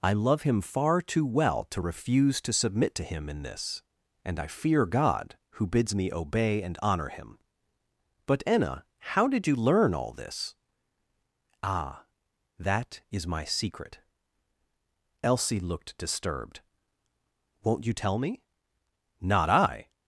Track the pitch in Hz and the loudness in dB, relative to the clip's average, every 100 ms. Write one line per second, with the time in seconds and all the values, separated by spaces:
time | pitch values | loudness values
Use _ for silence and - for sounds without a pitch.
0 | 92 104 117 147 151 110 - 131 151 175 | 2 2 2 2 4 2 0 0 2 2
1 | - 165 143 120 147 113 - - 85 - | 2 0 2 2 2 0 -4 -4 -4 -4
2 | - 131 139 131 - 113 113 104 107 - | 2 4 4 2 -2 0 0 0 0 -2
3 | 85 80 73 73 65 - - - _ _ | -6 -6 -6 -8 -10 -10 -10 -12 _ _
4 | _ _ - 80 73 - 156 156 98 123 | _ _ -6 -4 -6 -4 2 2 4 2
5 | 147 60 - - _ - 101 117 113 101 | 2 0 -6 -18 _ -4 2 2 2 0
6 | 92 85 78 110 113 107 90 85 104 90 | -2 -2 -2 0 0 0 -4 -2 0 0
7 | 71 - 58 50 _ _ _ _ _ _ | -2 -10 -16 -20 _ _ _ _ _ _
8 | _ _ - 139 - 226 87 64 _ _ | _ _ -2 0 2 2 2 -4 _ _
9 | - - 254 262 165 131 113 196 175 80 | -2 2 2 2 0 2 4 6 4 2
10 | 57 - - - - _ _ _ _ _ | -4 -10 -12 -10 -12 _ _ _ _ _
11 | _ _ _ _ _ _ 98 92 71 - | _ _ _ _ _ _ -4 -2 -4 -12
12 | _ _ _ _ _ _ 92 101 117 - | _ _ _ _ _ _ -2 -2 -2 -14
13 | _ 101 82 80 76 - 104 - - - | _ -6 -4 -6 -4 -4 -4 -6 -16 -16
14 | _ _ _ _ _ _ _ _ _ _ | _ _ _ _ _ _ _ _ _ _
15 | _ _ 117 123 - 107 90 82 - - | _ _ 0 2 0 -2 -2 -6 -8 -10
16 | - - 92 69 53 - _ _ _ _ | -8 -4 -4 -6 -10 -16 _ _ _ _
17 | _ _ _ _ _ _ 110 113 117 110 | _ _ _ _ _ _ -2 0 -2 -2
18 | 101 101 147 254 _ _ _ _ _ _ | 0 0 -2 -6 _ _ _ _ _ _
19 | _ _ 90 98 82 135 165 62 - _ | _ _ 2 2 6 4 4 -2 -16 _